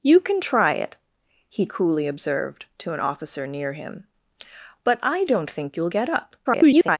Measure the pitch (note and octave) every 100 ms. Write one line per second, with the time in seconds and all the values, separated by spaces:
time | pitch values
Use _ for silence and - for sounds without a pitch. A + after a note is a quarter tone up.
0 | C4+ F4 - G4 - A#3+ E3+ - - -
1 | _ _ _ _ _ - F#3 - F3 D#3
2 | D3 C#3+ D#3 C#3+ C3+ - - - - D3+
3 | - C#3+ D3+ - C3+ C#3+ C#3+ D3+ - -
4 | - _ _ _ - - - _ - A#3
5 | B3+ F4 F4+ A3 D3 - C#3+ - E3+ G3+
6 | C4 E4 - _ - A#3 D#4 C#4+ G#3